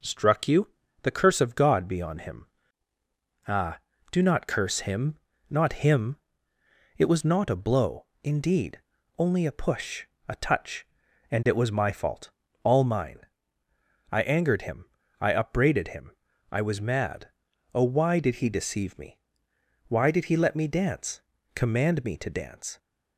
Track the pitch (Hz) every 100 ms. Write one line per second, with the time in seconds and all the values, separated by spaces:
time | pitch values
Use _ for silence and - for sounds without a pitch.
0 | - - 107 107 - 160 214 _ _ _
1 | 135 - 190 - 120 - 143 101 90 90
2 | 82 78 - - - _ _ _ _ _
3 | _ _ _ _ - 101 85 82 _ _
4 | - 180 185 165 - - 95 - - 98
5 | 143 151 _ _ _ 147 160 - 147 143
6 | 110 143 _ _ _ _ _ _ _ -
7 | 156 165 151 180 - 92 104 131 98 60
8 | _ _ 143 147 156 185 92 - _ _
9 | _ - 175 180 160 - - 139 - -
10 | - _ - - - 135 - - - _
11 | _ _ _ - 120 - 123 104 104 -
12 | 76 53 - _ _ _ - 131 127 107
13 | 73 - - _ _ _ _ _ _ _
14 | _ 110 104 156 165 107 - 65 - _
15 | _ _ 104 90 113 127 139 127 80 -
16 | 64 _ _ _ _ 101 107 101 110 131
17 | 104 - - _ _ _ _ - 127 135
18 | 165 175 135 120 120 98 - 107 95 -
19 | - _ _ _ _ _ _ _ _ 113
20 | 139 170 - 165 165 156 156 165 190 95
21 | - - _ _ _ - 120 113 156 165
22 | 123 78 - 76 67 60 - - _ _
23 | _